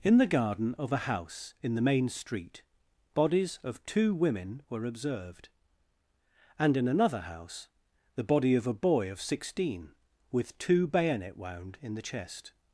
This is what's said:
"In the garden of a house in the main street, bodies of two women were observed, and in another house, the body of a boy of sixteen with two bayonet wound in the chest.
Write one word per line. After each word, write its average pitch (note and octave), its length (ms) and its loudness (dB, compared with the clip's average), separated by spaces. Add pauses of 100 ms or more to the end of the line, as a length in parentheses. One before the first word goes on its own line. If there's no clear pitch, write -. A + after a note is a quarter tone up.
"In A3 140 8
the B3+ 80 8
garden A#2 540 0
of C#3 120 -2
a C3+ 140 0
house F2+ 560 -6
in A#2 140 -2
the A2+ 60 0
main C3 280 4
street, - 540 -10 (500)
bodies E3 500 2
of B2 220 -8
two G#3+ 300 2
women B2 520 -2
were A2+ 160 -6
observed, A#2 680 -8 (1080)
and D3+ 180 4
in B2 120 2
another C#3+ 340 2
house, E2+ 460 -14 (480)
the B2 80 -4
body C3 320 4
of A#2 100 2
a B2 80 0
boy A2 380 2
of G2 100 -12
sixteen A2+ 720 -6 (380)
with B2 260 -2
two F3+ 300 4
bayonet C#3+ 500 -2
wound F2+ 460 -12
in A2 140 -6
the A2 60 -8
chest. - 520 -12 (200)